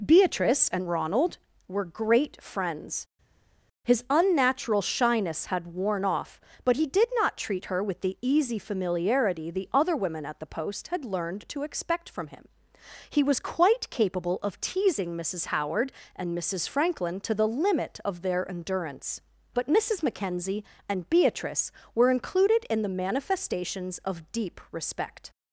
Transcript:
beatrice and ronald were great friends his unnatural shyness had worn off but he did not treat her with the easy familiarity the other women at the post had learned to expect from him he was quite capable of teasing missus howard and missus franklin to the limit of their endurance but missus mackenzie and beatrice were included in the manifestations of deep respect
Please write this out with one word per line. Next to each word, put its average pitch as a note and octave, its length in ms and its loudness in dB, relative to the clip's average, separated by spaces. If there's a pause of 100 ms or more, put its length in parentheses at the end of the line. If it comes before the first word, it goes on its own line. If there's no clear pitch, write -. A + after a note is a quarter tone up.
beatrice C#4+ 640 4
and F3+ 200 -2
ronald E3+ 480 0 (300)
were F#3+ 180 -4
great A3+ 560 2
friends - 640 -6 (800)
his A#3+ 260 2
unnatural C#4 720 2
shyness A3 640 0
had F3+ 220 -4
worn F#3+ 360 -2
off D#3+ 360 -2 (240)
but B3 100 4
he D4 120 2
did G4 200 4 (140)
not F4 160 0
treat - 300 -4
her F#3+ 180 -2
with G3+ 160 -4
the F#3+ 200 -2
easy B3+ 380 2
familiarity F3+ 920 0
the F#3+ 200 -4
other D#4+ 220 2
women D#3+ 320 -2
at D3+ 140 -10
the D#3 100 -10
post - 380 -6
had D#4+ 160 -4
learned F#3 460 -4
to C#4 120 -6
expect E4 480 -6
from D#3 180 -8
him - 180 -18 (600)
he D4 140 2
was C4+ 160 2
quite - 520 2
capable F#3 520 0
of - 180 -4
teasing A#3+ 560 0
missus E3+ 320 -6
howard E3 460 -2 (240)
and F3 180 -4
missus F3 320 -4
franklin G3 540 -2
to A3 140 -2
the E3 120 4
limit C4 560 0
of F3 200 -4
their F3+ 260 0
endurance F3 720 -4 (320)
but B3 160 0
missus G4+ 340 2
mackenzie F#3+ 640 -2 (240)
and F#3 220 -4
beatrice A#3 600 2 (240)
were B3 160 6
included F#4+ 600 2
in A3 100 2
the G3 160 -2
manifestations F#3 1000 -2
of E3+ 240 -4 (100)
deep - 280 -4 (100)
respect - 600 -8 (220)